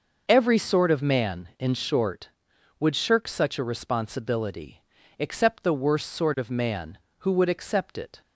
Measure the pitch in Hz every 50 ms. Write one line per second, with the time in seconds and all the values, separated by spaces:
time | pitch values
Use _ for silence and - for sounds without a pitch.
0 | _ _ _ _ _ - 220 262 226 247 233 214 - - - 180 180 170 156 131
1 | 143 143 135 127 117 101 90 87 90 - _ _ 131 127 127 - - - 151 131
2 | 113 98 85 - - - _ _ _ _ _ _ _ _ _ _ 151 156 143 -
3 | - - 226 226 _ - - - 165 143 - - 127 117 120 - - - 127 117
4 | 110 - - 135 113 120 120 113 110 104 90 92 78 69 - _ _ _ _ _
5 | _ _ _ - 147 147 - - 226 226 - - - 180 156 135 131 147 151 147
6 | - - - - 170 156 143 131 123 107 127 120 120 117 107 90 82 80 92 -
7 | _ _ _ _ - 190 185 180 185 175 175 - - - - 196 - - _ -
8 | - - - - _ _ _